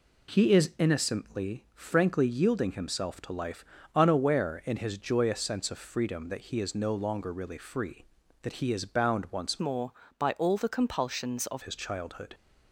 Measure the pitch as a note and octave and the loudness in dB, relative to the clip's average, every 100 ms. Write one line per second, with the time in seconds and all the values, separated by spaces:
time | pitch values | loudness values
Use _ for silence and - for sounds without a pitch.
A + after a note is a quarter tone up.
0 | _ _ - - A3 F#3+ D#3 - D#3+ D3 | _ _ 0 4 8 6 6 2 4 4
1 | - G#2+ - G#2 G2 A#2+ _ - - E3 | 2 -2 -4 -6 -6 -8 _ -20 2 4
2 | F3+ E3 B2+ A#2+ G3 A#3 G#2 G2+ E2+ - | 4 4 2 4 2 4 0 -2 -6 -4
3 | F#2 - - F2+ E2+ - - - - D#3 | -6 -8 -10 -6 -6 -8 -16 -20 -4 4
4 | E3 D3+ C#3 D3 F2 E2 - A2+ A2 G2 | 6 6 4 2 0 -4 -4 -4 -4 -6
5 | - A#2+ A#2 G#2 - G#2 - - - A#2+ | 0 2 2 0 -4 -4 -6 -8 -6 -2
6 | A2+ F2 E2 F#2+ - A#2+ F#2+ G#2 G#2+ G#2+ | -2 -4 -8 -10 -6 -4 -4 -2 -2 -2
7 | G#2 G#2+ F#2 F2+ F2+ E2 - C3 F#2 - | -2 -4 -6 -8 -8 -10 -8 -6 -6 -8
8 | - _ _ _ A#2+ - B2+ G#2 F#2+ A#2+ | -20 _ _ _ -10 -4 -2 -2 -2 2
9 | A#2 A2 F2+ G2 F2 - D#3 B2+ B2 - | 2 2 -2 -6 -6 -4 -2 -2 -4 -10
10 | - _ C#3+ - E3+ G3+ A3+ - B3 - | -20 _ -2 2 0 2 0 0 0 0
11 | B2+ - B2 B2 - C3 - - - G2 | -2 -2 -4 -4 -4 -6 -10 -10 -6 -6
12 | E2+ - G2+ - _ _ _ | -6 -10 -14 -16 _ _ _